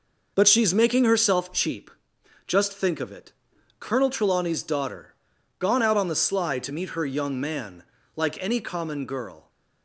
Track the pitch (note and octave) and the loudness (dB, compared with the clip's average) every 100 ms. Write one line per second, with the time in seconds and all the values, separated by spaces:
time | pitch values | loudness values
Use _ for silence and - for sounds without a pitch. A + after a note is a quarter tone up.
0 | _ _ _ - G#3 A3+ G#3 F#3+ A#3 B3 | _ _ _ 4 4 6 4 4 4 4
1 | A#3 A3 G#3 F3+ F3+ - D#3+ A2 - - | 4 4 2 0 0 -4 -4 -6 -12 -20
2 | _ _ _ _ - F#3 G3+ - F#3 D#3+ | _ _ _ _ 0 0 0 -2 -2 -2
3 | A2+ F#2+ - _ _ _ _ _ - A#3+ | -6 -10 -18 _ _ _ _ _ -2 2
4 | C4+ - G3+ F3+ F3 D#3+ - D3 C3+ F#2+ | 2 2 2 2 0 -2 -2 -2 -2 -8
5 | - _ _ _ _ _ F#3 B3 A3+ G#3+ | -16 _ _ _ _ _ 0 2 4 2
6 | F#3 D#3 - G3 E3+ C3 - D3+ F#3 E3 | 2 -2 0 0 0 -2 -4 -6 -6 -4
7 | D3 C3+ C#3+ C3 D3 D3+ G#2+ F2+ - _ | -2 -2 -2 -2 -4 -4 -8 -14 -20 _
8 | _ - D#3 - F#3+ A#3+ - F3 D#3+ D3 | _ -2 -2 -2 -2 -2 -2 -6 -4 -4
9 | B2+ C3 G#2+ D#2+ _ _ _ _ | -4 -6 -8 -14 _ _ _ _